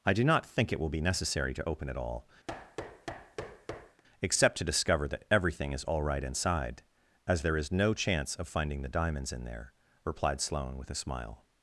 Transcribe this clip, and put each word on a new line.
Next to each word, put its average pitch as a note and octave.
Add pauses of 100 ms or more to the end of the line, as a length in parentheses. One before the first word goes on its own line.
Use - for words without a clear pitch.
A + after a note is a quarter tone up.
I G2+
do A2
not D3+
think -
it -
will D#2
be D#2
necessary D#2
to -
open D2
it C2
all, A#1 (1900)
except -
to F#2
discover D#2
that -
everything E2+
is C2+
all D#2
right C#2+
inside, C2+ (440)
as F2+
there D#2+
is D#2
no G2+
chance E2
of F2
finding D2
the C2+
diamonds D#2
in A#1+
there," A#1 (320)
replied D2+
Sloane C2+
with C2
a -
smile. A#1+ (160)